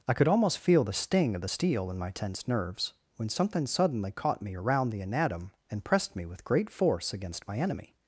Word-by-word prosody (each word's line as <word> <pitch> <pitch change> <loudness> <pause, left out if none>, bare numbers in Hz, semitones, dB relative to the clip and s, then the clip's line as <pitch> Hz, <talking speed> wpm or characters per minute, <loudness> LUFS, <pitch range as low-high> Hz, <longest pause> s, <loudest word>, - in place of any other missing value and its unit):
I 130 - +4
could 145 +4 +4
almost 205 0 +5
feel 170 -5 +6
the 100 - -4
sting 165 - +2
of 90 - -6
the 95 - -4
steel 100 - 0
in 95 - -7
my 90 0 -5
tense 100 +1 -6
nerves, 105 -8 -2 0.2
when 110 -1 -4
something 180 - 0
suddenly 115 - +1
caught 150 0 -1
me 100 -2 -8
around 130 +6 +1
the 105 -2 -6
anatom 95 -1 -2 0.2
and 105 -1 -6
pressed 195 - +1
me 90 -3 -7
with 90 +2 -14
great 210 - +2
force 185 -4 +1
against 95 -4 -8
my - - -6
enemy. - - -3
110 Hz, 225 wpm, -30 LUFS, -, 0.2 s, feel